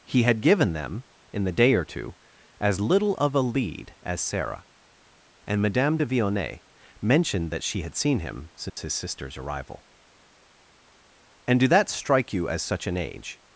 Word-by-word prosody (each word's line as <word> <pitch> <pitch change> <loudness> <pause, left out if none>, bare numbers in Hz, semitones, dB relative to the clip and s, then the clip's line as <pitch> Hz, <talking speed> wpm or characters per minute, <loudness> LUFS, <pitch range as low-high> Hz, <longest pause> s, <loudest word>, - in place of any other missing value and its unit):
He 125 -2 +3
had 115 -2 +3
given 155 - +5
them 80 - -7 0.3
in 100 - -3
the 95 - -1
day 120 +8 +6
or 90 - +2
two - - -10 0.4
as 100 -1 +1
little 195 - +3
of 145 0 +1
a 140 - +4
lead 125 +1 -3
as - - -4
Sarah, - - -3 0.8
and 105 0 0
Madame 130 +9 +2
de 155 - +1
Vionnet 105 - -1 0.4
mentioned 105 - +2
that 80 - -5
she - - -2
had - - -10
seen 140 -7 +2
him 80 0 -10
since - - -9
his - - -3
sister's 65 0 -6
arrival. 70 0 -9 1.6
"And 125 0 +4
do 130 - +6
that 195 +3 +6
strike 135 -3 +1
you 90 -4 -2
as - - -2
such - - -3
an 90 - -2
age?" 85 - -7
110 Hz, 175 wpm, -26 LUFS, 90-135 Hz, 1.6 s, day